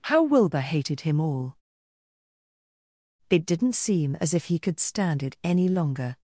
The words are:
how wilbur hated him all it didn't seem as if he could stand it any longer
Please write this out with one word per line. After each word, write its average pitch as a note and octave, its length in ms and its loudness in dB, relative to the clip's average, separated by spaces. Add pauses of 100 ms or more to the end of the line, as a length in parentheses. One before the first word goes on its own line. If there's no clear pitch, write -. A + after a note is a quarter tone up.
how D#4+ 200 4
wilbur A#3 380 4
hated C#3+ 400 -2
him D3+ 180 2
all C3+ 360 -4 (1700)
it F3 160 2
didn't A#3+ 280 0
seem D#3 460 0
as D#3+ 140 -2
if E3+ 120 -2
he E3+ 140 -2
could E3+ 200 -4
stand D#3+ 440 -2
it C3+ 200 -8
any F3+ 260 2
longer C3+ 480 -2 (180)